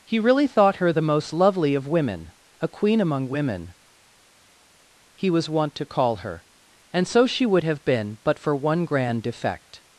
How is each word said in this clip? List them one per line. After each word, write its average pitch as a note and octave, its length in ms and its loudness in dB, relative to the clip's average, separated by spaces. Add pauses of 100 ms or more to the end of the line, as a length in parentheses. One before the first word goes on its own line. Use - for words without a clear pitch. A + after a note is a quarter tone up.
He A3+ 140 -2
really C4 280 4
thought G3 300 4
her F3 140 2
the D#3+ 120 0
most D3+ 320 -2
lovely F3 400 2
of C#3 120 -4
women,", B2 460 -2 (300)
a D#3+ 60 -2
queen G#3+ 340 0
among C#3 260 -2
women", A2+ 460 -6 (1400)
he F#3+ 120 -2
was E3 220 0
wont D#3 240 -2
to D3 120 -8
call A#2+ 320 0
her; F2+ 260 -10 (500)
and F3+ 140 0
so A#3+ 180 4
she B3 220 -2
would F#3 160 2
have D#3 200 -4
been A2 380 -2
but D3+ 160 0
for D3+ 160 -2
one D#3 320 0
grand B2 380 -2
defect. - 580 -8 (160)